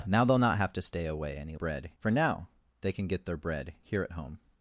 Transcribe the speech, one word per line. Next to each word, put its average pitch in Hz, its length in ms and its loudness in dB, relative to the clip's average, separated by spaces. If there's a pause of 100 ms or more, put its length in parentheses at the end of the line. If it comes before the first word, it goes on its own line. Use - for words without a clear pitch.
Now 110 180 4
they'll 127 140 6
not 113 180 4
have 95 160 0
to 92 80 -4
stay 85 240 -4
away 76 320 -4
any 78 180 -10
bread; 78 460 -4
for 110 120 0
now 123 380 0 (320)
they 98 100 0
can 98 160 -4
get 90 180 -2
their 85 120 -2
bread 76 440 -6
here 98 220 -4
at - 100 -6
home." 78 260 -10 (220)